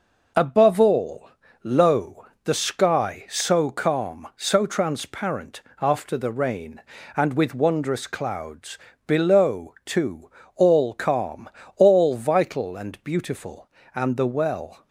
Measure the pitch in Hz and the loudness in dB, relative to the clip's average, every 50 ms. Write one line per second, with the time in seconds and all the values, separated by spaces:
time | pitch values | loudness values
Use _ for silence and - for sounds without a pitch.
0 | _ _ _ _ _ _ _ 165 175 135 - 214 220 220 180 190 220 214 180 123 | _ _ _ _ _ _ _ 0 0 2 4 6 6 6 6 4 4 4 4 0
1 | 92 76 - - - - _ _ _ _ _ _ _ 110 123 147 175 170 151 117 | -2 -4 -10 -16 -18 -20 _ _ _ _ _ _ _ 0 4 4 6 6 4 2
2 | 87 - - - - _ _ _ _ - 147 - - - - - 190 175 165 147 | -2 -6 -18 -20 -20 _ _ _ _ -4 -4 -2 -4 -6 0 0 2 2 2 0
3 | 113 95 90 - - - - - - - 180 170 156 135 - - - 170 151 135 | 0 -2 -6 -12 -16 -10 -8 -8 0 0 2 2 0 -2 -4 -4 -2 -2 -2 -2
4 | 113 90 80 82 82 - _ _ - - - 196 208 196 - - 180 160 147 - | -6 -8 -10 -14 -20 -20 _ _ -4 0 0 0 0 -2 -4 -4 -4 -4 -4 -8
5 | - - - - 208 190 156 101 78 - - - _ _ _ _ 139 139 147 - | -10 -14 -12 -8 -6 -6 -6 -8 -10 -14 -20 -20 _ _ _ _ -2 0 0 -2
6 | - - 156 135 127 120 113 131 143 131 113 90 80 80 78 - _ _ - - | -4 -8 -8 -6 -6 -6 -4 -4 -4 -4 -4 -6 -10 -14 -18 -20 _ _ -20 -20
7 | - - - - 147 151 127 143 160 123 - 123 143 165 165 156 139 135 135 120 | -20 -8 -2 -2 -2 0 0 0 -2 -2 0 0 0 0 0 0 -2 -4 -4 -6
8 | - - - - 143 120 104 85 80 80 78 78 _ - - - - - _ _ | -6 -12 -10 -8 -8 -8 -8 -8 -10 -12 -16 -18 _ -20 -20 -20 -20 -20 _ _
9 | _ - 151 160 165 175 190 196 185 147 107 90 85 - _ _ _ - - 185 | _ -2 -2 0 2 4 4 4 4 2 -2 -6 -12 -16 _ _ _ -4 -2 -2
10 | 156 110 85 78 - _ _ - - _ _ - 185 180 165 156 131 117 110 - | -2 -2 -6 -10 -18 _ _ -20 -20 _ _ 4 4 6 6 4 2 0 -6 -4
11 | - 156 143 127 104 82 78 80 113 - _ - - - _ - 190 202 190 185 | -2 -2 0 0 -2 -6 -10 -14 -18 -20 _ -20 -20 -20 _ 6 6 8 8 6
12 | 170 151 131 113 113 147 160 185 175 - - 139 107 92 90 101 104 104 98 _ | 4 2 0 -2 -2 2 2 2 2 0 -4 -8 -8 -6 -8 -10 -10 -12 -12 _
13 | _ 143 160 175 - - 139 - - 90 78 - - _ _ _ _ _ _ 127 | _ -4 -4 -4 -4 -4 -10 -10 -10 -16 -16 -16 -20 _ _ _ _ _ _ -4
14 | 127 131 123 123 131 123 123 143 156 156 123 90 80 - - _ _ _ | -2 -2 0 0 -2 -2 0 -2 -2 -2 -4 -6 -10 -16 -18 _ _ _